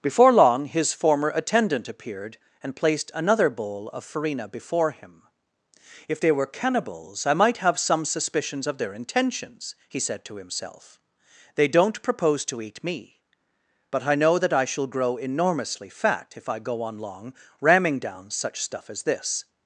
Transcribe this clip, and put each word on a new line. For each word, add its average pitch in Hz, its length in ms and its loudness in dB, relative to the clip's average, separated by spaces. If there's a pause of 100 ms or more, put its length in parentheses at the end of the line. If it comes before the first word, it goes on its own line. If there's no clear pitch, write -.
Before 240 320 6
long 143 320 6
his 147 280 -2
former 151 380 2
attendant 156 580 0
appeared 104 500 -12 (260)
and 135 120 -8
placed 156 380 -2
another 180 360 2
bowl 104 400 -8
of 123 160 -12
farina 147 420 -4
before 156 440 -2
him. 87 320 -20 (840)
"If 156 140 -4
they 160 100 6
were 139 140 2
cannibals, 104 800 -6
I 143 80 2
might 214 240 4
have 175 200 2
some 160 280 0
suspicions 143 600 -4
of 139 120 -4
their 101 160 -4
intentions," - 840 -4 (140)
he 143 100 -8
said 110 260 -6
to 104 120 -14
himself; - 600 -12 (560)
"they 147 120 4
don't 175 360 4
propose 160 420 0
to 120 160 -6
eat 107 220 -12
me; 160 380 -10 (680)
but 131 140 -2
I 143 100 2
know 156 240 4
that 175 160 0
I 131 120 2
shall 139 200 -4
grow 127 320 -2
enormously 135 720 -4
fat - 480 -2
if - 100 -12
I 113 120 -6
go 113 240 -6
on 110 160 -8
long 104 340 -12 (260)
ramming 165 380 6
down 98 320 -10
such - 340 -8
stuff - 280 -10
as 104 100 -12
this." - 440 -4 (220)